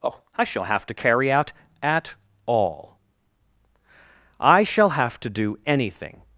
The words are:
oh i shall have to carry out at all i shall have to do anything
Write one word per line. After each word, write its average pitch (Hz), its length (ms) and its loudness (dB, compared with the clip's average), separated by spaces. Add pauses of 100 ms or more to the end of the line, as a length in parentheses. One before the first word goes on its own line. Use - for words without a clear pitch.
oh - 180 -8 (160)
i 240 60 0
shall 101 220 -4
have 101 220 -2
to 113 60 -10
carry 127 400 2
out 143 220 0 (300)
at 156 320 -4 (300)
all 98 520 -2 (1400)
i 175 240 6
shall 208 280 2
have 131 300 -4
to 123 80 -8
do 104 360 -4
anything 120 560 -4 (160)